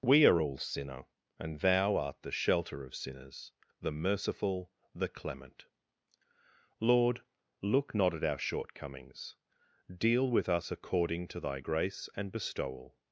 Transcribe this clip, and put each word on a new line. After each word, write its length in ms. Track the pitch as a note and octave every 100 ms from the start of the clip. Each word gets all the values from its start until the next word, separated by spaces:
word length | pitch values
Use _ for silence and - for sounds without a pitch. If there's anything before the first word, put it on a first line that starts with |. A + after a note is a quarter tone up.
We 220 | A#2+ D3
are 160 | C#3 F2
all 160 | D2+ C2+
sinner 480 | - - C#2 C2 - _ _ _
and 220 | E2 D2+
thou 360 | F#2 F#2 G2+ F#2+
art 260 | C#2+ -
the 100 | C#2+
shelter 520 | - - F2 E2 C#2
of 100 | C2+
sinners, 580 | - C2+ C2 C2+ - - _ _ _
the 100 | E2
merciful, 760 | D2+ F2+ G2+ - - G2+ F#2 F2+ _ _
the 140 | E2+ F2+
clement. 580 | - D#2 C2+ C2 - - _ _ _ _ _ _ _ _ _ _ _
Lord! 400 | A2+ B2 A#2+ A#2+ _ _ _ _
look 320 | G2+ B2+ -
not 200 | G#2+ F#2
at 100 | E2
our 140 | D#2 C#2+
shortcomings. 1000 | - D#2 - - C#2+ C2+ C2 - - - _ _ _ _ -
Deal 360 | F2+ A2+ A#2+ C3
with 180 | A2+ F#2+
us 240 | E2+ -
according 560 | F2+ - F2+ E2+ E2+ F2
to 120 | F2
thy 200 | D2+ C2+
grace 520 | C2+ D#2+ F#2+ - - -
and 160 | G2
bestowal. 680 | G#2+ - - C#2 C2 C2 _ _